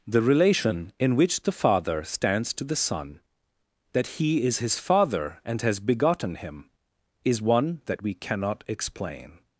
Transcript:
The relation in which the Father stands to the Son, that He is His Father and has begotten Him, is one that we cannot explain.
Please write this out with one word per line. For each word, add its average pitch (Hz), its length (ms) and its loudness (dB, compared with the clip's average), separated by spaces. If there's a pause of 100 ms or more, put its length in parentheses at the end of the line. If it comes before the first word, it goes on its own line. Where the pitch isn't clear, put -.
The 113 140 4
relation 135 760 2
in 127 160 2
which 165 280 2
the 196 80 0
Father 87 540 2
stands 107 500 -2
to - 100 -8
the 147 120 -4
Son, 73 440 -6 (720)
that - 260 -2
He 156 260 0
is 127 160 -2
His 117 200 -4
Father 123 680 0
and 117 180 -4
has 104 180 0
begotten 117 560 0
Him, 73 340 -14 (540)
is 117 180 0
one 131 440 2
that 101 180 -6
we 101 120 -2
cannot 101 540 -4
explain. 78 720 -10 (220)